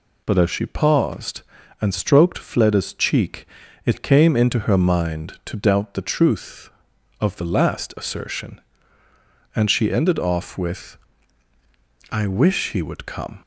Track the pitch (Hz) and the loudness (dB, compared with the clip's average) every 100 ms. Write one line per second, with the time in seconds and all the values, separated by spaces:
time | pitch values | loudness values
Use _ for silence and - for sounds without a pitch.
0 | _ _ - 92 85 - - - 151 147 | _ _ 0 2 2 0 -6 0 2 2
1 | 80 87 - - _ - - _ 101 - | 0 -6 -12 -14 _ -20 -20 _ -4 -2
2 | - 143 175 - - - 110 101 - - | 4 6 6 0 -4 2 4 2 -2 -4
3 | - 139 90 - - - - _ - - | 0 2 0 -6 -20 -20 -20 _ -4 -2
4 | - 139 165 123 123 117 110 95 90 87 | 4 6 6 4 2 0 2 2 4 2
5 | 82 80 80 - - 104 104 98 104 - | 0 -6 -10 -14 -12 -2 2 0 -2 -8
6 | - - 165 113 - - - _ _ _ | -8 0 0 0 -6 -20 -20 _ _ _
7 | _ _ 107 - 85 104 160 - - - | _ _ -4 -2 -2 0 0 -2 -12 -12
8 | - - - - - - _ _ _ _ | -10 -10 -10 -10 -12 -18 _ _ _ _
9 | _ _ _ _ _ - 107 - 107 101 | _ _ _ _ _ -2 -2 0 0 0
10 | 165 160 87 87 - - 87 90 - - | 0 0 0 -2 -4 -6 -6 -6 -14 -20
11 | _ _ _ _ _ _ _ _ _ _ | _ _ _ _ _ _ _ _ _ _
12 | _ 110 101 95 175 - - 95 78 80 | _ -4 -2 2 2 2 -4 -4 -4 -8
13 | - - - 95 | -10 -10 -10 -12